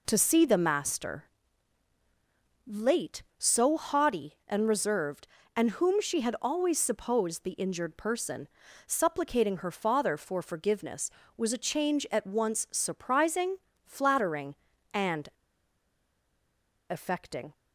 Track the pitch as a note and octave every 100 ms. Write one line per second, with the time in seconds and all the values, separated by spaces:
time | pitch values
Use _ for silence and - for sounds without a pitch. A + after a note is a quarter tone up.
0 | - A3 - E4 D#4+ F#3+ E3+ C#3+ D#3 -
1 | - D#2+ _ _ _ _ _ _ _ _
2 | _ _ _ _ _ _ - G#3 A#3 E4
3 | E3+ - - _ - - B3+ D#4 - C#4+
4 | D4 F#3 C#3+ _ - G#3 A3 G#3 G3+ G#3
5 | D3 D3 - - _ - A#3 - F4+ G4+
6 | - E4+ A#3+ A3 A#3+ E4+ F4+ D#4 - A#3
7 | - B3 F3 D#3+ F#3 - F#3 E3+ E3 -
8 | G#3 A#3 - B2+ D3 _ - - - -
9 | E4 - E4 B3 G#3 F#3 F3+ - G#3+ C4
10 | A#3 D3+ - F#3 - E3 G3+ G#3 C3 -
11 | - - - - A3+ A#3+ - D4+ D4 D4
12 | - G#3+ F#3+ G#3+ A3 A3+ - - - D#3+
13 | - C4 D#4+ F4+ F4+ F#4+ _ _ _ -
14 | C#4 C4+ F#3+ D3+ C#3 D3 _ _ _ G#3
15 | F#3+ D#3+ C#3+ _ _ _ _ _ _ _
16 | _ _ _ _ _ _ _ _ _ F3
17 | - F3+ - C#3 D3 - _